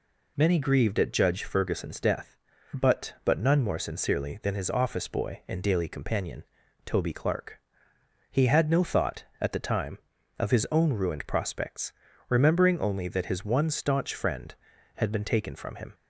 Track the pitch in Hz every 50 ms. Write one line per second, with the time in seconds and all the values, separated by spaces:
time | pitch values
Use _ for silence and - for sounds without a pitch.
0 | _ _ _ _ _ _ _ - 147 170 180 160 131 139 135 135 120 104 107 104
1 | 85 - - - 101 90 90 92 - - - 98 95 87 85 - - - 78 -
2 | - 110 98 - - _ _ _ _ _ _ _ _ _ - 127 - 131 - -
3 | - - - _ _ - 80 82 104 131 147 147 123 104 82 80 - - 78 -
4 | - - 92 76 69 71 - 104 - 101 98 101 92 - - 123 127 - - 92
5 | - - - - 55 52 87 - _ - 107 92 90 101 92 87 85 80 - 73
6 | - - 117 104 95 82 60 69 - _ _ _ _ _ _ _ _ - - 101
7 | 85 87 78 - - 95 - - _ - - _ _ _ _ _ _ _ _ _
8 | _ _ _ _ _ _ - 139 131 120 135 156 156 151 160 175 180 - - 92
9 | 73 62 - - - _ _ _ - - - - - - 117 98 76 73 78 -
10 | _ _ _ _ _ _ _ - 107 104 131 110 104 - - 160 170 160 123 101
11 | 95 90 78 73 - - - 90 - - - - - - _ - - - _ _
12 | _ _ _ _ _ _ 123 120 135 151 170 175 185 180 180 - 92 107 98 95
13 | 90 90 - 92 - - 95 87 - 104 117 139 156 160 151 - - - 135 139
14 | - - - - - 92 71 64 62 - - _ _ _ _ _ _ _ _ -
15 | 123 104 107 104 107 - - 110 - - 71 - - - - - - - - _
16 | _